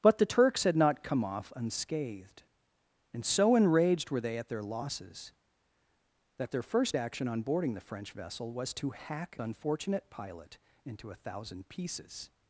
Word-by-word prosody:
But 215 +1 +9
the 210 - +6
Turks 245 +5 +5
had 180 -3 +4
not 150 -3 +5
come 135 -6 0
off 100 0 -7
unscathed, 115 -5 -5 0.7
and 120 0 -8
so 210 +5 +6
enraged 175 -6 +5
were 130 -4 -1
they 115 0 -4
at 115 - -8
their 115 -3 -5
losses 115 +7 -8 1.0
that 130 -2 -5
their 130 -3 -3
first 230 - +1
action 125 -1 -2
on 115 -1 -2
boarding 140 0 -1
the 95 - -10
French 100 -2 -11
vessel 115 -1 -9
was 125 +1 -4
to 140 -2 -4
hack 155 0 -9
unfortunate 150 - -3
pilot 85 -4 -13 0.3
into - - -12
a - - -11
thousand 100 -2 -11
pieces. 175 -3 -8
130 Hz, 165 wpm, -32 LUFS, 115-165 Hz, 1.0 s, But